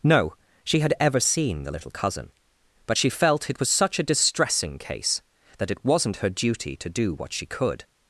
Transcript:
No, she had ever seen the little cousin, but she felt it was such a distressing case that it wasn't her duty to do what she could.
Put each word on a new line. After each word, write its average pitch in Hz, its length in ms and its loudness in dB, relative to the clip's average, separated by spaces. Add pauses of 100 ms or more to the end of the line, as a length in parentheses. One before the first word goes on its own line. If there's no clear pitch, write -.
No, 135 300 6 (300)
she - 160 0
had 151 200 0
ever 139 200 2
seen 107 440 0
the 69 80 -8
little 73 220 -10
cousin, 92 400 -4 (560)
but 113 120 0
she 135 140 2
felt 151 400 2
it 131 100 -4
was 131 100 0
such - 300 0
a 160 40 0
distressing 127 720 0
case - 440 -4 (360)
that 98 140 -2
it - 120 -4
wasn't 131 340 2
her 101 120 0
duty 92 460 -2
to - 140 -10
do 98 240 0
what 65 180 -10
she - 140 -8
could. - 400 -4 (240)